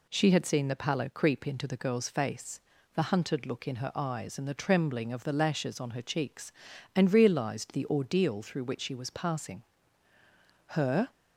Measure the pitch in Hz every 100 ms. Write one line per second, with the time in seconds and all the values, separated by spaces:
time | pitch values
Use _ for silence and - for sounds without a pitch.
0 | _ - 202 180 - 151 139 135 - 135
1 | 123 - 165 127 - 131 139 131 135 123
2 | - - 139 123 - - _ _ _ -
3 | 156 190 160 156 127 123 - 120 139 -
4 | 139 117 104 - 139 139 - 185 160 120
5 | 113 123 - 143 156 139 - - 123 117
6 | - 170 135 - - - - - - -
7 | 190 220 220 156 110 107 - 143 - 147
8 | 127 180 175 104 107 143 127 120 - 127
9 | 123 - 175 160 - 98 _ _ _ _
10 | _ _ _ _ _ _ _ 170 135 147
11 | 262 _ _